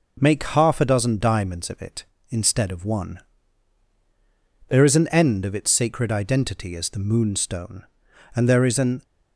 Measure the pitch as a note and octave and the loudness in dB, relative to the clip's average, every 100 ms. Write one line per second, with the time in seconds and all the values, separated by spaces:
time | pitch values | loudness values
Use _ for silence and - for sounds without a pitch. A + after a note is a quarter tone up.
0 | _ - C#3 D3+ - D3 D#3+ - C3+ B2+ | _ 0 2 2 0 2 2 2 0 2
1 | A#2+ G#2+ A#2 A2 F#2+ F2 - - - - | 0 0 0 0 -2 -6 -10 -12 -12 -14
2 | - _ _ A2+ G#2+ - G2 F2 G2 G#2+ | -20 _ _ -2 0 0 -2 -4 -4 -4
3 | F2 F2 _ _ _ _ _ _ _ _ | -6 -12 _ _ _ _ _ _ _ _
4 | _ _ _ _ _ _ - C3 C#3+ D3 | _ _ _ _ _ _ 0 4 6 4
5 | E3 E3 D#3+ G2+ G2 G2 - - A#2+ - | 2 2 2 0 -4 -4 -2 0 -2 -2
6 | A2+ G#2 G#2 C3+ B2+ - F#2+ E2+ - G#2 | -2 -2 0 0 -2 -6 -10 -8 -8 -6
7 | G2+ A2+ A2 G2 - F#2 F2+ F#2 - _ | 0 0 0 -2 -6 -8 -10 -16 -20 _
8 | _ _ - A#2+ A#2+ B2 B2+ B2+ B2+ B2+ | _ _ -8 0 4 4 4 2 -2 -2
9 | _ _ _ | _ _ _